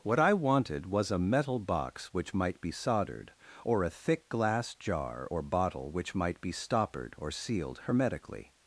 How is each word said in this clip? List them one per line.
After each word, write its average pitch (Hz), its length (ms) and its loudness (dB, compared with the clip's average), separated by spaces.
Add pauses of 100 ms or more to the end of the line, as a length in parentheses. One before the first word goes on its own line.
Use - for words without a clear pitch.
What 110 140 2
I 165 160 6
wanted 131 540 2
was 104 240 2
a 95 80 2
metal 127 400 2
box 85 480 -2
which - 260 -4
might 92 260 0
be 85 120 -4
soldered, 95 640 -2 (320)
or 113 180 4
a 85 80 2
thick - 380 -2
glass 113 460 0
jar 65 560 -4
or 82 100 0
bottle 73 480 0
which 87 240 -4
might 87 260 0
be 90 120 -4
stoppered 87 680 -2
or 76 140 -6
sealed 76 480 -4
hermetically. - 760 -2 (140)